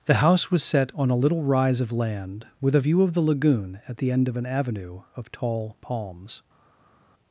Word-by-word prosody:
The 150 - +4
house 175 +4 +4
was 175 -6 +2
set 135 -4 +2
on 135 -3 0
a 125 - +2
little 150 +5 +1
rise 130 -2 +2
of 120 -2 -4
land, 105 -3 -5 0.2
with 135 +1 +1
a 150 - +6
view 155 +6 +3
of 185 -3 +2
the 175 - +2
lagoon 140 - +1
at 125 - -10
the 130 +1 -1
end 130 0 +1
of 125 - -5
an 120 - -4
avenue 110 -9 -5
of 125 -2 -12
tall 115 -3 -5
palms. 100 -4 -9
125 Hz, 205 wpm, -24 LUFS, 110-145 Hz, 0.2 s, a